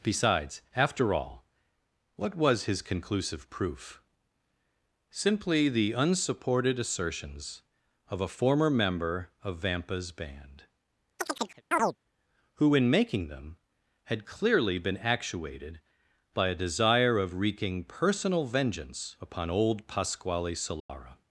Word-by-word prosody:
Besides, - - +1
after - - +3
all, - - -5 0.7
what 195 - -4
was 140 - +4
his 100 -3 -1
conclusive 95 +1 -4
proof? - - -6 1.1
Simply 175 -8 +2
the 110 -4 +2
unsupported 130 -4 +1
assertions 75 -8 -5 0.5
of - - -5
a - - -1
former 145 +5 +3
member 90 -6 0
of 95 -4 -6
Vampa's 90 0 -3
band, 70 -4 -14 1.9
who 150 -1 +5
in 125 -4 +6
making 190 - +3
them 75 +3 -15 0.5
had 110 -2 -5
clearly 115 - +2
been 95 +2 -3
actuated 90 -9 -3 0.5
by 95 - +2
a 90 - -1
desire 110 +7 +4
of 95 -2 -2
wreaking 100 -2 -2
personal 185 - +1
vengeance 115 - -3
upon 85 -1 -6
old 110 +3 +1
Pasquale 85 -1 -2
Solara! 65 -5 -7
100 Hz, 105 wpm, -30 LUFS, 85-130 Hz, 1.9 s, in